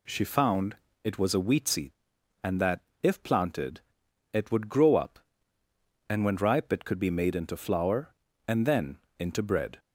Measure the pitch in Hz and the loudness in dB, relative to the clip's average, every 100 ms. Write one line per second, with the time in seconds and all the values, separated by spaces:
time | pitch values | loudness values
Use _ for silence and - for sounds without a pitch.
0 | - - 101 - 135 95 98 - _ _ | -10 -6 -2 2 2 2 -2 -8 _ _
1 | 110 98 95 98 95 147 - - 69 _ | -8 -2 0 0 2 0 0 -6 -6 _
2 | _ _ _ _ 98 92 95 87 _ _ | _ _ _ _ -4 0 0 -2 _ _
3 | 175 190 - 117 90 - 65 - _ _ | -2 -2 0 0 0 -4 -8 -10 _ _
4 | _ _ _ 110 104 113 107 135 156 110 | _ _ _ -4 0 -4 0 4 6 6
5 | - - _ _ _ _ _ _ _ _ | 0 -14 _ _ _ _ _ _ _ _
6 | - 104 104 95 101 139 - 98 - 92 | -4 0 0 2 2 2 0 -4 -2 -2
7 | 95 87 90 90 82 87 - 90 87 113 | 0 2 0 -2 -6 -8 -2 0 0 -2
8 | 151 _ _ _ - 113 117 139 69 69 | -4 _ _ _ -4 0 2 0 -2 -10
9 | _ _ 87 95 104 90 62 - _ | _ _ -4 -4 0 -2 -2 -10 _